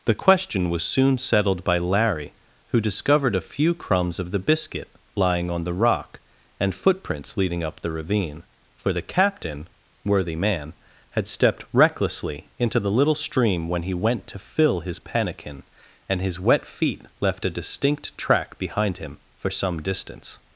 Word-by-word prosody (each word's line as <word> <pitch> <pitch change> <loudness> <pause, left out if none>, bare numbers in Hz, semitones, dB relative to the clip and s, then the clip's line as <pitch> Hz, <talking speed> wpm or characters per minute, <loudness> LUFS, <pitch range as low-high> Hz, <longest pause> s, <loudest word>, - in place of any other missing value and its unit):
The 115 - +3
question 175 - +3
was 85 -1 0
soon 130 +7 +3
settled 100 -7 +2
by 90 -1 +3
Larry, 90 -3 0 0.3
who 120 - +2
discovered 125 +4 +3
a 95 - -3
few 160 +4 +2
crumbs 90 - 0
of 90 -1 -5
the 100 - 0
biscuit 155 +11 0 0.3
lying 90 -2 +1
on 85 -1 -2
the 90 +1 -3
rock, 115 +5 +1 0.4
and 95 0 +1
footprints 180 - -1
leading 85 -3 0
up 80 - -6
the 85 - -3
ravine; 80 0 -2 0.3
for - - -1
the - - -3
captain, 85 - 0 0.4
worthy 95 -5 +1
man, 80 -4 -1 0.4
had - - -2
stepped - - +2
recklessly 75 +1 +2
into 120 -3 +2
the 100 -1 -1
little 140 +8 +4
stream 115 - 0
when 85 -1 -1
he 95 +2 -3
went 110 +4 0
to 100 - -8
fill 150 - +2
his 85 +1 -4
pannikin, 70 -2 -4 0.5
and 95 -1 +1
his 90 -1 -2
wet - - +3
feet - - -2 0.2
left - - -1
a - - -1
distinct 145 +1 -1
track - - +1
behind 105 -4 -1
him - - -10 0.2
for - - -3
some 85 -5 -1
distance. 95 0 -4
95 Hz, 165 wpm, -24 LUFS, 85-120 Hz, 0.5 s, little